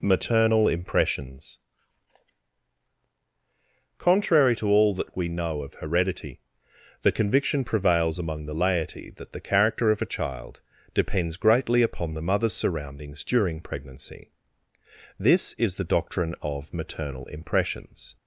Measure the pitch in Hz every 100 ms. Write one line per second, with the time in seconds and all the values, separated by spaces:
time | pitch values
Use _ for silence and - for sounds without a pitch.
0 | 98 92 - 113 110 110 104 85 87 92
1 | 82 - 65 65 - - _ _ _ _
2 | _ _ _ _ _ _ _ _ _ _
3 | _ _ _ _ _ _ _ _ _ _
4 | 175 196 208 160 131 117 104 104 107 92
5 | - - 87 85 85 76 71 - 78 85
6 | 92 87 73 62 _ _ _ _ - _
7 | 101 - 104 131 - 143 127 107 92 85
8 | 82 80 82 78 76 76 92 90 78 -
9 | 50 - - - - 98 107 - 113 107
10 | - - 73 62 58 - _ _ _ -
11 | 90 95 85 80 107 120 131 120 117 -
12 | 82 78 82 101 113 - 104 80 71 69
13 | 73 71 - 123 95 80 - 76 69 64
14 | - - - _ _ _ _ _ _ -
15 | - - 98 180 - - 110 - 90 87
16 | - - 82 - 76 71 73 80 80 -
17 | 76 65 - 80 - 98 87 - - -
18 | - -